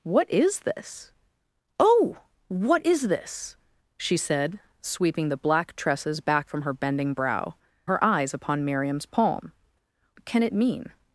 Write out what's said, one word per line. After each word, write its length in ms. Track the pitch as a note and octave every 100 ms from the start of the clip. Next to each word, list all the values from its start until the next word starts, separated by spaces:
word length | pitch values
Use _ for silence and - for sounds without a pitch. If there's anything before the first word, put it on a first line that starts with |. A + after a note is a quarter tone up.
"What 280 | D#3+ G#3+ F4+
is 300 | F#3 F4+ -
this? 500 | - - - - - _ _ _ _ _ _ -
Oh! 380 | G#4 A#4 F4+ - _ _ _
what 360 | F3+ A3 E4 D#4+
is 200 | E4 A#3+
this?" 480 | E3 - - - - _ _ _ _
she 180 | - C#3+
said, 420 | - D3 D3 G3+ _ _
sweeping 480 | - - F3 D#3+ D#3
the 80 | C#3+
black 380 | D3+ D#3 E3+
tresses 460 | - D#3+ C#3+ D3+ D3+
back 280 | - D3+ -
from 140 | D3+
her 100 | C#3+
bending 400 | C3 C#3 C#3 C#3
brow, 400 | C3+ C3 G#2+ - - _ _ -
her 160 | F#3+
eyes 320 | A3 F3+ C3+ D3
upon 280 | - D3
Miriam's 440 | C#3+ C#3 C#3 C#3+ -
palm. 440 | - G#3+ - E3 _ _ _ _ _ _ -
"Can 180 | - A#3
it 120 | A#3
mean? 400 | G3 B3 - - _ _